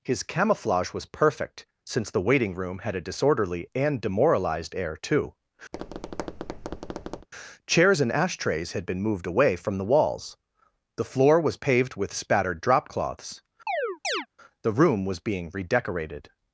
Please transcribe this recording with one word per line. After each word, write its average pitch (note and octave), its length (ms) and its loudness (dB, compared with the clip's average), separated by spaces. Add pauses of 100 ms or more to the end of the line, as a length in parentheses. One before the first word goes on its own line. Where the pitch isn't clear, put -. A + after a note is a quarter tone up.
His B2 200 -2
camouflage A#2+ 680 0
was F#2 120 -6
perfect, - 600 0 (160)
since - 260 -4
the G#2+ 120 2
waiting G#2 340 2
room F#2 220 -6
had G2+ 180 -6
a F2 60 -4
disorderly F#2+ 760 0
and C3+ 240 0
demoralized F#2+ 720 0
air, E2 220 -4
too. F#2 380 -2 (2250)
Chairs E3+ 360 4
and A#2 100 2
ashtrays G#2+ 600 -2
had E2+ 120 -4
been F#2 160 -4
moved G2+ 240 -2
away F#2+ 320 2
from G2 220 -4
the G2 120 -4
walls. G#2+ 460 0 (600)
The A#2 120 -4
floor D3 320 6
was B2+ 160 0
paved B2+ 400 2
with G2 160 -4
spattered F#2 480 0
dropcloths. - 800 0 (1200)
The A2+ 100 0
room A#2 320 4
was F#2+ 160 -2
being F2+ 320 -4
redecorated. F2 800 -2 (240)